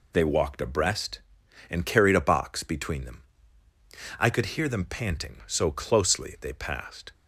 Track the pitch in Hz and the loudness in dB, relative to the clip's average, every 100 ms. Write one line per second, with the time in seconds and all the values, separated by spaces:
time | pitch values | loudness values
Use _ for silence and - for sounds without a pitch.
0 | _ 90 78 76 71 - 64 71 80 110 | _ 0 2 2 0 -4 -4 0 0 -2
1 | - - _ _ _ - - 85 85 113 | -8 -12 _ _ _ -20 -8 -6 2 6
2 | 98 95 76 76 - - - 76 - 73 | 8 6 4 2 0 -10 -8 -6 -4 -6
3 | 62 60 _ _ _ _ _ _ _ - | -8 -16 _ _ _ _ _ _ _ -18
4 | - - 117 - 117 - 151 110 90 - | -16 0 2 2 -2 -2 -2 -2 -4 -4
5 | 110 80 - - - - 85 - - 113 | -4 -4 -8 -14 -6 0 0 0 2 4
6 | 95 - - - 65 67 - 73 - - | 4 0 -4 -10 -10 -8 -6 -6 -8 -16
7 | - _ | -20 _